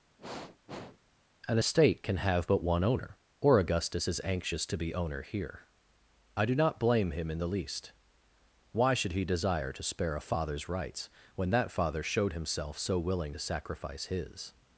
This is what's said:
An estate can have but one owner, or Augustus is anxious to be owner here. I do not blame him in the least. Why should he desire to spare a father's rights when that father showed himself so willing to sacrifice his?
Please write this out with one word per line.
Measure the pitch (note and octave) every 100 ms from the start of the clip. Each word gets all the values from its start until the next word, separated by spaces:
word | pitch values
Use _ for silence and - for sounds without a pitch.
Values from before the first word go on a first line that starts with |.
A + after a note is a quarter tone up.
| _ _ - - - - - - - - _ _ _ _ -
An | A2+
estate | - - C#3+ E2
can | - F#2+
have | G2 F2+ -
but | G2
one | E2+ F2
owner, | G2 B2 - - _ _
or | C#3+ A#2
Augustus | E2 E2+ - F2 -
is | F2
anxious | F#2+ F#2 - E2 -
to | F2+
be | E2
owner | F2 E2+ C#2
here. | - G#2 E2+ - - _ _ _ _ _ _ -
I | A2
do |
not | B2+ D#3+ -
blame | A2+ A#2 F#2
him | D2+ D#2+
in | D#2+
the | E2+
least. | G2 - - - _ _ _ _ _ _ _ _
Why | G#2 B2+
should | B2+ G2
he | F2+
desire | F2 F2 G2 E2+ C2+
to | -
spare | - - E2+ D2+
a |
father's | - - D#2 D2 -
rights | F2+ D2 - - - - -
when | F#2
that | A#2 G2+
father | - E2 D#2
showed | - - G2+
himself | E2+ D#2+ - D2+ -
so | - F#2
willing | E2+ F#2 D2+
to | D2
sacrifice | - D#2 - - C#2+ C#2 -
his? | F#2 - - - _ _